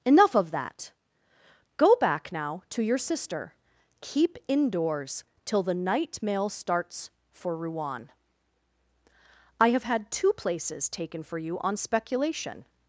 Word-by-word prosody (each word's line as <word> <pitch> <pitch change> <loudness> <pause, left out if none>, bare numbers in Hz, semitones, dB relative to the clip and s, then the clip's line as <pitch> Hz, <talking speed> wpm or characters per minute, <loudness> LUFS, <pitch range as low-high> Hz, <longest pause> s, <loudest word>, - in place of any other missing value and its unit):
Enough 320 +7 +9
of 190 -6 +4
that! 160 - -6 0.9
Go 345 +11 +9
back - - +1
now 155 +2 -5
to 235 - -2
your 230 +3 +2
sister. 305 +5 -4 0.5
Keep 335 +5 +1
indoors 170 - 0 0.2
till 205 -2 +2
the 185 -1 -1
night 190 - -1
mail 205 -1 0
starts 175 -3 -4 0.2
for 175 -2 -5
Rouen. 160 -3 -6 1.5
I 225 +1 +8
have 250 0 +2
had 230 -3 -1
two 390 +1 +3
places 160 - -3
taken 165 -1 -7
for 165 +2 -8
you 165 +2 -5
on 195 +3 -1
speculation. 250 +9 -2
200 Hz, 130 wpm, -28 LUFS, 165-255 Hz, 1.5 s, Enough